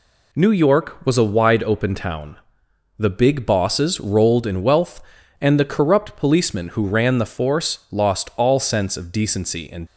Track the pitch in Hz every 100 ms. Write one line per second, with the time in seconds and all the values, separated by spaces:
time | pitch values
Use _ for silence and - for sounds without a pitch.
0 | _ _ _ - 202 202 151 143 - -
1 | - 123 107 107 113 113 107 104 101 95
2 | 98 80 76 - _ _ _ _ _ -
3 | 107 92 123 147 110 98 95 - 151 190
4 | 101 104 113 120 110 92 104 151 175 -
5 | - - _ _ 143 143 143 - 147 208
6 | 208 - 143 160 - 95 85 - 101 107
7 | 123 127 107 - 127 151 - - _ 101
8 | 104 92 - - 123 135 - 110 95 -
9 | 85 107 107 98 87 87 76 85 82